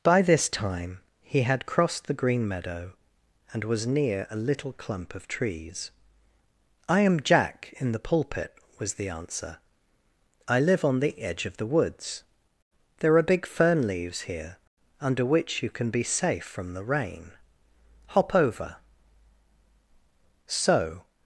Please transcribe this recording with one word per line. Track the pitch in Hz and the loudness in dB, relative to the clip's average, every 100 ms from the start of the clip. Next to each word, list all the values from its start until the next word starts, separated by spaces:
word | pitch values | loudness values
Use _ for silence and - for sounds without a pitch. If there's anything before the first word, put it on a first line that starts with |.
By | 165 185 | 6 6
this | 180 151 - | 6 4 4
time | - 104 90 87 90 _ _ | -2 -4 -4 -6 -12 _ _
he | _ 143 | _ 0
had | 120 131 - | 2 0 0
crossed | - 170 - - | 0 0 -2 -6
the | |
green | 143 127 123 107 | -2 0 0 0
meadow | 92 90 85 87 - _ _ _ _ _ | -4 -6 -8 -10 -16 _ _ _ _ _
and | 117 | -6
was | 107 113 | -2 -2
near | 117 143 139 98 - | 0 0 0 0 -4
a | |
little | 110 117 139 139 | -4 -2 -4 -6
clump | - - 98 85 | -12 -8 -8 -8
of | 95 - | -14 -10
trees. | - 117 82 80 87 - _ _ _ _ _ _ _ _ _ - | -4 -4 -4 -10 -12 -14 _ _ _ _ _ _ _ _ _ 0
"I | 185 | 4
am | 202 170 | 6 4
Jack | - 165 92 - - - | 6 4 4 -6 -20 -4
in | 131 | -2
the | 110 | -2
Pulpit," | - 165 - - - _ _ _ | 0 0 0 -6 -8 _ _ _
was | 104 | -8
the | - 98 | -6 -6
answer. | 82 85 - 82 82 _ _ _ _ _ _ _ _ - | -6 -8 -10 -10 -14 _ _ _ _ _ _ _ _ -2
"I | 123 | 2
live | 156 185 | 4 2
on | 151 131 | 2 2
the | 147 - | 0 -2
edge | 101 85 | -8 -6
of | 101 - | -8 -6
the | 110 | 0
woods. | 156 95 - - - _ _ _ _ _ _ _ _ | 2 0 -4 -12 -14 _ _ _ _ _ _ _ _
There | 160 160 | 4 4
are | 160 | 4
big | 185 | 0
fern | - - 165 165 | 0 2 4 4
leaves | 113 90 87 - | 2 -2 -6 -8
here | - 85 80 92 _ _ _ _ | -8 -8 -10 -16 _ _ _ _
under | 139 127 | -2 0
which | 123 165 - - | 2 2 2 -6
you | 120 | -6
can | - 117 | -2 -2
be | 120 | -2
safe | 113 - 180 92 | -2 -2 0 -2
from | - - 90 | -6 -10 -8
the | 90 | -8
rain. | 107 143 101 82 85 - _ _ _ _ _ - - | -4 -2 -2 -10 -18 -20 _ _ _ _ _ -20 0
Hop | 202 185 | 2 4
over!" | 190 135 - 82 - _ _ _ _ _ _ _ _ _ _ _ _ _ _ _ _ - | 4 2 0 -12 -12 _ _ _ _ _ _ _ _ _ _ _ _ _ _ _ _ -8
So | - - 151 80 90 _ _ | -2 2 2 0 -8 _ _